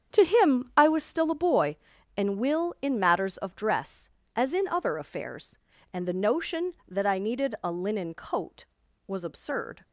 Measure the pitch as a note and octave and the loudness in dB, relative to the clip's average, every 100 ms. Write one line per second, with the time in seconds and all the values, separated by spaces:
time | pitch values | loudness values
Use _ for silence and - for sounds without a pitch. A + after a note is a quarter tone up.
0 | _ - F4+ A4+ F4 B3+ B3+ - D4+ D#4 | _ 4 6 6 6 4 2 4 6 4
1 | - - D#4+ D#4 F4 A#3+ D3 D#3 _ _ | -2 -2 0 0 2 2 2 -4 _ _
2 | _ - G3+ G3 C4 D#4 E4+ - C#4+ A#3+ | _ -4 -2 0 0 0 -2 -4 -2 2
3 | F#3 F3 F#3+ - F#3+ - G#3+ D3+ C#3+ - | 4 4 2 -4 -8 -4 0 0 -2 -14
4 | - _ _ - C4 F4+ F#4+ F4 G#3 D#3 | -16 _ _ -2 0 0 0 -2 -2 -4
5 | D3 D#3+ - C3 - - _ _ _ F#3 | -6 -8 -8 -10 -14 -18 _ _ _ -6
6 | F3+ F3+ G#3 D4+ - E4 F4+ - _ F#3 | -2 0 2 2 -2 -4 -4 -6 _ -2
7 | G3 F#3+ G#3 A#3+ C4+ G#3+ F3 F3 F#3+ G#3+ | 0 0 -2 -2 -4 -4 -6 -4 -4 -4
8 | E3+ E3 - B3+ D#3+ - - _ _ _ | -6 -10 -4 -4 -4 -14 -20 _ _ _
9 | - F#3+ E3+ - - B3+ A#2+ - _ | -8 -6 -6 -10 -6 -6 -6 -12 _